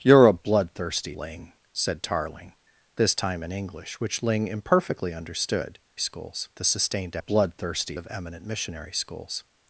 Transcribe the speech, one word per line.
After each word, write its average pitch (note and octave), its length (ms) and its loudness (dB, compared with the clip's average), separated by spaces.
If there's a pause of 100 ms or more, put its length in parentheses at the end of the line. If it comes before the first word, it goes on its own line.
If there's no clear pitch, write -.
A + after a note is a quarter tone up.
"You're C3+ 220 12
a G#2+ 80 10
bloodthirsty F2 840 -2
Ling," D#2+ 360 -12 (200)
said E2 300 -4
Tarling, E2 500 -4 (440)
this A2+ 180 2
time F2+ 280 -4
in E2+ 80 -8
English, F#2 480 -8
which - 220 -4
Ling A2 260 0
imperfectly G#2 680 0
understood, E2 640 -6 (180)
schools - 580 -10
the - 80 -10
sustained F2+ 540 -4
bloodthirsty F2 800 -2
of E2 160 -10
eminent E2+ 340 -12
missionary E2 480 -10
schools. - 520 -10 (240)